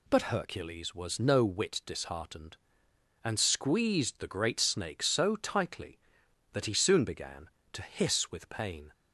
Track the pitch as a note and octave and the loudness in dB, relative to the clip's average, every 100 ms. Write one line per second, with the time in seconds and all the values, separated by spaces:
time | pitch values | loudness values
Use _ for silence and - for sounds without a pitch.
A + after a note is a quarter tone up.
0 | _ C4+ - G#2+ - G2 E2 E2+ E2 F2 | _ 2 2 -2 -4 -8 -8 -8 -10 -8
1 | F2 - B2 C3+ A2 F2+ F#2+ - - F2+ | -6 0 6 6 6 2 -4 -4 -8 -8
2 | - E2+ E2 E2+ D#2+ - _ _ _ _ | -6 -6 -8 -14 -16 -18 _ _ _ _
3 | _ _ A#2 A2 - - C3+ F#3+ A#3 F#3 | _ _ -4 2 2 2 2 2 4 2
4 | A#2+ - F2 F#2 A2+ - - A2 E2+ C#2+ | 0 -4 -8 0 0 2 0 0 -6 -2
5 | - - F#3 A3 - G#3 F3+ - - - | 0 2 2 0 -2 0 -2 -6 -14 -16
6 | _ _ _ _ _ - A2 G2+ - F#3+ | _ _ _ _ _ -6 -2 2 6 6
7 | F#2+ E2 C#2 C#2 - _ _ - - - | 4 -2 -10 -14 -18 _ _ -12 -12 -2
8 | G#2 - - E2+ - - G#2 D#2+ D2+ _ | 0 2 -2 -8 -10 -6 -6 -6 -14 _
9 | _ | _